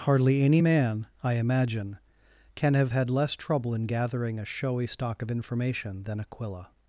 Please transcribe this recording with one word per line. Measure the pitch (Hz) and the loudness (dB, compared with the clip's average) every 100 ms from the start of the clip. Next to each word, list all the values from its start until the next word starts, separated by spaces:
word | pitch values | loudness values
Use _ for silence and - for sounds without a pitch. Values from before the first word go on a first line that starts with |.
Hardly | - 139 131 139 | 4 4 4 4
any | 139 156 | 6 6
man, | 165 160 123 107 110 _ | 6 4 2 -2 -8 _
I | 127 | -2
imagine, | 120 117 131 127 110 101 101 _ _ _ _ _ | 0 2 2 0 -2 -6 -12 _ _ _ _ _
can | - 147 | 0 2
have | 139 135 | 4 2
had | 127 123 | 0 0
less | 131 147 - | 0 0 -4
trouble | - 151 120 | -2 -2 0
in | 113 113 | -2 -2
gathering | 117 120 123 117 110 | -2 -2 -2 -4 -6
a | |
showy | 104 - 135 123 120 | -8 -6 -4 -2 -4
stock | - 123 113 | -4 -6 -6
of | 113 | -4
information | 120 - 120 123 120 107 95 | -4 -4 -2 -2 -4 -8 -10
than | 98 107 | -6 -6
Aquila. | 104 - 113 92 90 _ | -8 -10 -10 -10 -14 _